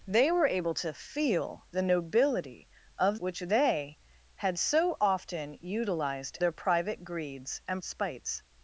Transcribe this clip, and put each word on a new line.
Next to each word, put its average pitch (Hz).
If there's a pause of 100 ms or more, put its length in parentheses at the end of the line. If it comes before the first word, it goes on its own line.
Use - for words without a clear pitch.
They 233
were 349
able 170
to 160
feel 233
the 185
nobility 180 (300)
of 208
which 185
they 180 (380)
had 185
so 339
often 180
utilized 165
their 175
private 175
greeds 147
and 190
spites. - (220)